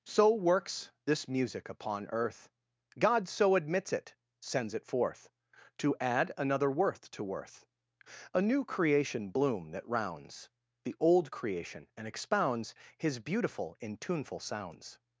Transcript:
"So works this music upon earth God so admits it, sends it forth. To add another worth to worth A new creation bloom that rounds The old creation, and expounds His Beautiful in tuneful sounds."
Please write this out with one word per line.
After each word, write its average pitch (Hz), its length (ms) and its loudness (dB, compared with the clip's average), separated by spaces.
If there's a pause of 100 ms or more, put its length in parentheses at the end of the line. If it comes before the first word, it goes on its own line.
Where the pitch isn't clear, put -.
"So 214 300 6
works 180 560 2 (160)
this 147 220 0
music 127 420 -2
upon 104 380 -8
earth - 420 -4 (480)
God 202 300 2
so 190 280 4
admits 175 380 0
it, - 220 -6 (240)
sends 113 340 -2
it 110 100 -4
forth. 113 460 -2 (480)
To 143 240 2
add 127 380 2
another 139 320 2
worth 156 400 -2
to - 120 -8
worth 95 440 -8 (680)
A 185 80 4
new 247 240 2
creation 143 640 2
bloom 98 420 0
that 92 160 -8
rounds 92 640 -6 (360)
The 120 140 -4
old 170 300 4
creation, 85 680 -6
and 110 120 -10
expounds 123 680 -2 (240)
His 139 220 -2
Beautiful 143 600 -4
in 107 180 -8
tuneful 143 420 -6
sounds." - 580 -10 (220)